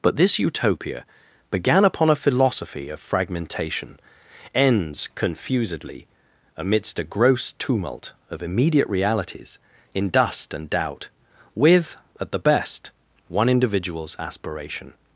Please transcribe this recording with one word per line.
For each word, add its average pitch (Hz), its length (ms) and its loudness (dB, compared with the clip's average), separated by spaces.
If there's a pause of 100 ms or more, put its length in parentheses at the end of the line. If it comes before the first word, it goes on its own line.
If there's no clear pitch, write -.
But 85 140 2
this 180 240 2
Utopia 85 640 -2 (480)
began 127 340 2
upon 165 240 2
a 151 60 4
philosophy 127 760 0
of 76 100 -10
fragmentation, 85 1000 -4 (560)
ends, 110 600 2
confusedly, 87 920 -4 (500)
amidst 98 420 0
a 85 40 -4
gross 120 560 2
tumult 90 540 -4 (160)
of 82 120 -8
immediate 123 460 2
realities, 98 720 -2 (340)
in 98 160 0
dust 117 440 0
and 78 160 -8
doubt, 80 400 -4 (460)
with, 165 400 4 (240)
at 92 120 -4
the 95 80 -2
best, - 520 0 (360)
one 107 220 2
individual's 95 680 0
aspiration. 76 760 -10 (220)